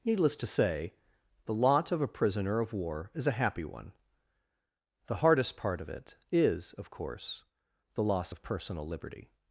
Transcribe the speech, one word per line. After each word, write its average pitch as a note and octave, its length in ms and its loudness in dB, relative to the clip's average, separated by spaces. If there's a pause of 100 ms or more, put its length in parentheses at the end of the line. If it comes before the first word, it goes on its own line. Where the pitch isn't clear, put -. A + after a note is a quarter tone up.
Needless F#3+ 340 4
to A#2 100 -4
say, E2+ 460 0 (520)
the A2+ 80 -2
lot C3 380 4
of E3 100 0
a C#3 60 0
prisoner G#2 520 0
of A2+ 140 -2
war E2 400 -6
is C#3 140 -2
a C#3+ 40 2
happy G#2+ 320 -2
one. A1 300 -12 (1120)
The - 100 -4
hardest D3+ 400 4
part F2+ 240 -2
of - 80 -10
it - 260 -12 (160)
is, A#2 420 2
of - 160 -12
course, - 540 -10 (520)
the A2 80 0
loss F#2+ 300 2
of - 140 -10
personal E2+ 440 -6
liberty. - 440 -10 (200)